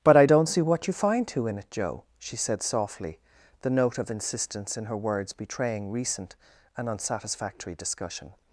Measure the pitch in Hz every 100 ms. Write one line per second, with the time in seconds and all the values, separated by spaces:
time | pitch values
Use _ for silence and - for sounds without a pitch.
0 | 156 147 143 156 160 185 160 165 - 185
1 | 202 233 233 139 113 101 - - 92 -
2 | _ _ - 120 - 104 - 117 104 -
3 | 85 80 _ _ - _ 131 131 123 123
4 | 113 107 - 120 - 104 101 - 110 107
5 | 107 101 98 - 104 - 123 110 101 117
6 | 127 - 95 - _ _ _ - 120 104
7 | - 113 104 - 104 - - 85 - -
8 | 87 - 78 - _